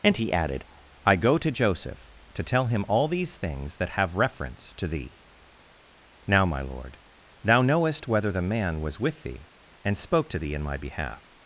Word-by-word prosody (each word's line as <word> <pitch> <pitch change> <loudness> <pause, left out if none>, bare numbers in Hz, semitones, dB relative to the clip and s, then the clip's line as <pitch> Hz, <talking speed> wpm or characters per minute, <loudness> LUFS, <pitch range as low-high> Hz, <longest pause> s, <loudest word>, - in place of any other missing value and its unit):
And 205 -1 +6
he 110 -3 -1
added, 75 -7 -1 0.4
'I 100 - +8
go 125 - +5
to 160 -2 0
Joseph, 105 - -1 0.2
to - - -4
tell 125 0 +2
him 110 -4 0
all 115 +9 +3
these 175 -1 -1
things 70 +1 -7
that 90 - -3
have 95 -3 0
reference - - -2
to - - -4
thee.' 75 -6 -8 1.1
Now, 100 -1 +6
my 80 -7 -2
lord, 65 -1 -11 0.4
thou 115 +3 +7
knowest 155 +3 +2
whether 105 -2 +2
the 95 -1 -2
man 90 -4 -1
was 75 -2 -6
with - - -2
thee - - -11 0.3
and 100 0 0
spoke 165 -3 +2
to 90 - -3
thee 75 -2 -5
in 75 0 -4
my 70 -1 -4
behalf." 70 0 -9
100 Hz, 190 wpm, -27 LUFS, 80-125 Hz, 1.1 s, I